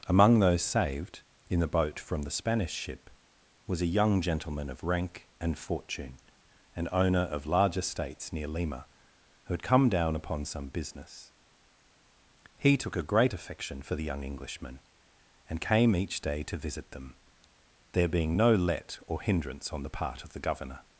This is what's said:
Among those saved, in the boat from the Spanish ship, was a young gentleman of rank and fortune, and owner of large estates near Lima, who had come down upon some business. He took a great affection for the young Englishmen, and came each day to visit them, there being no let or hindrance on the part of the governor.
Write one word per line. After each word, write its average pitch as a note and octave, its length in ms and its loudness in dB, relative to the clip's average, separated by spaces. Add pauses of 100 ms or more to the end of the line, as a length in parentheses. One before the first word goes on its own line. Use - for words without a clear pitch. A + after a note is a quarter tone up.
Among G2+ 320 8
those F2+ 240 6
saved, D#2 580 -2 (260)
in F2+ 120 2
the E2 80 2
boat D#2 320 0
from D#2 240 -6
the C#2 80 -6
Spanish A2+ 420 -2
ship, - 380 -12 (560)
was F2+ 160 0
a F2 120 0
young G#2 240 4
gentleman D#2 500 -2
of C2+ 140 -10
rank F2 460 -4 (100)
and E2 200 -2
fortune, C#2 580 -8 (580)
and E2+ 160 -4
owner F#2 340 4
of D2 220 -4
large F2+ 300 2
estates - 560 -8
near D2+ 160 -6
Lima, D#2 380 -4 (580)
who F#2 100 -4
had F2 80 -6
come B2+ 280 4
down E2 260 2
upon D2 300 -4
some C#2+ 240 -8
business. - 640 -10 (1200)
He C#3+ 220 4
took - 180 -6
a F2 60 -2
great A2 320 4
affection D2 480 -10
for - 120 -4
the D#2 100 -2
young C#2+ 200 -4
Englishmen, C2 560 -10 (720)
and E2 100 -4
came A2+ 340 4
each - 280 -2
day D2+ 220 -4
to - 120 -6
visit D2+ 360 -8
them, C2 240 -14 (760)
there F2 140 4
being E2 300 2
no A2+ 180 6
let F2+ 540 0
or D#2 140 -4
hindrance C#2+ 500 -2
on D2 100 -6
the C#2 80 -8
part C#2 340 -6
of D2+ 100 -18
the D2+ 60 -10
governor. C#2 460 -6 (140)